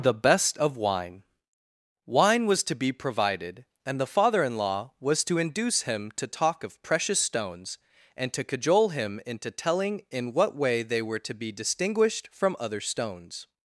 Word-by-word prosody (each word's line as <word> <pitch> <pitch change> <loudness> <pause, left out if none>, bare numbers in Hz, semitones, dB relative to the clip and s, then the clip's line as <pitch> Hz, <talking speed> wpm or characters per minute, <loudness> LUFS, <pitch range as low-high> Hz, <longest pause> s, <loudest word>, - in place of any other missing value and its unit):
The 130 -4 +4
best 145 - +5
of 150 -3 0
wine 95 -3 -3 0.8
wine 225 +3 +5
was 195 -3 +4
to 165 - -2
be 130 -2 -1
provided, 105 -5 -3 0.2
and 135 0 -4
the 130 - -1
father 210 - +4
in 120 -3 -1
law 100 +4 -3
was 150 +3 +2
to 175 - 0
induce 205 +8 +1
him 110 -4 -4
to - - -3
talk 160 0 -1
of - - -12
precious 170 +5 +1
stones, 95 -5 -2 0.4
and 130 -1 -4
to 140 - -2
cajole 165 - +3
him 110 - -5
into 120 -3 -7
telling 195 +5 -1
in 125 -2 -5
what - - +2
way 125 -5 +1
they 115 0 -2
were 110 0 -4
to 125 - -8
be 110 0 -7
distinguished 210 - 0
from 195 -2 0
other 110 -3 -5
stones. 90 -7 -6
130 Hz, 175 wpm, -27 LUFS, 110-170 Hz, 0.8 s, best